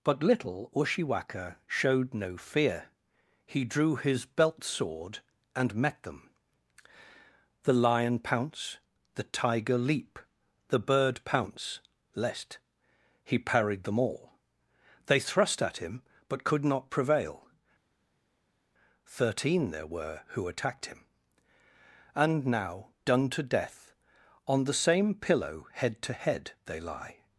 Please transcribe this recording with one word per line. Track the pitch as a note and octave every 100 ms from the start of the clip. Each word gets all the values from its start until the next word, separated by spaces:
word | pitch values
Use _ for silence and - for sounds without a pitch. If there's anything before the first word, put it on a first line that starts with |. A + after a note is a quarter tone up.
But | - C3+
little | E3 A#3+ - F#2 A#2
Ushiwaka | - D3 - D3+ G2 - G2 F2+ - _
showed | - C3+ C3 B2+
no | A2 F#2 F2+
fear. | - D3 C#3+ E2 - _ _ _ _ _
He | _ C#3+
drew | B2 D3 D#3
his | B2+ C#3+ C3
belt | - - D#3+ -
sword | - - F#2+ D#2+ F2+ G#2+ _ _ _
and | - B2
met | G#2 C#3+ -
them. | - C#2+ - _ _ _ _ - - - - - - _ _ _
The | -
Lion | B2+ A#2+ A#2 A#2+ A#2+
Pounce, | - A#2+ D3 - - - _ _ _
The | -
Tiger | - - B2 A#2 A2 B2
Leap, | B2 D3+ - - - _ _ _ _
The | C3
Bird | G#2 C3+ C3+ C3
Pounce... | - C3+ G2 - - - _ _ _
lest | - A2+ - - - _ _ _ _ _ _
He | - B2
parried | - A#2+ G#2+ G2
them | F#2 G#2+
all. | B2 - - _ _ _ _ _ _ -
They | - C#3
thrust | - F3+ F3 -
at | G#2 -
him | E2 B2 _ _ _
but | C3+
could | - D3+
not | C#3+ C3+ -
prevail. | - C3 D3+ D#2+ C#2+ - _ _ _ _ _ _ _ _ _ _ _ _ _ _ _ -
Thirteen | - A#2 - C#3 F3 A#2
there | D#2 D#2
were | E2 D#2 D#2 -
who | - F2+
attacked | - C3+ - -
him; | - _ _ _ _ _ _ _ _ - - -
And | - D#3 D#3+ C3
now, | A#2 F#2 F2+ - _ -
done | B2+ C3+
to | D3
death, | C3 A2 D2+ - - _ _ _ _ _ -
on | C3+ C3+
the |
same | C#3 - F3 G#3
pillow | G3+ - D3+ D2 D#2 -
head | - B2 A2
to | -
head | A#2+ - G#2 - - -
they | D#2+
lie. | E2 D2+ - - _